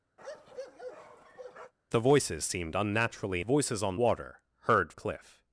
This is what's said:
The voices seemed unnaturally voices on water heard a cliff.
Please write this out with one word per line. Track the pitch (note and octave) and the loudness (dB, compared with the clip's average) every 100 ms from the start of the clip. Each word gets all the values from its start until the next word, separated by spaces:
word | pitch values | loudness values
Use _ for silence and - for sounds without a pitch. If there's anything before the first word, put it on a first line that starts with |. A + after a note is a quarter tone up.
| _ _ - D5+ - B4+ C5+ - B4 G4+ - - - - B4 - - _ _ | _ _ -16 -16 -16 -14 -14 -14 -14 -14 -20 -20 -20 -18 -16 -16 -20 _ _
The | A#2+ | 0
voices | A#2+ C#3+ - D#2 - | 4 4 4 -4 -4
seemed | F#2 E2 | -4 -4
unnaturally | F#2 G#2 G#2+ A#2 - G#2 F#2 | -2 0 0 -2 -4 -4 -2
voices | G2+ D3 B2+ G#2+ | 2 2 2 -2
on | G2+ F#2 | -2 2
water | A#2 F2+ C2 - _ _ | 2 2 -4 -16 _ _
heard | - A2 E2 | 4 4 4
a | |
cliff. | - G2+ D2+ - - _ | -4 -6 -6 -12 -20 _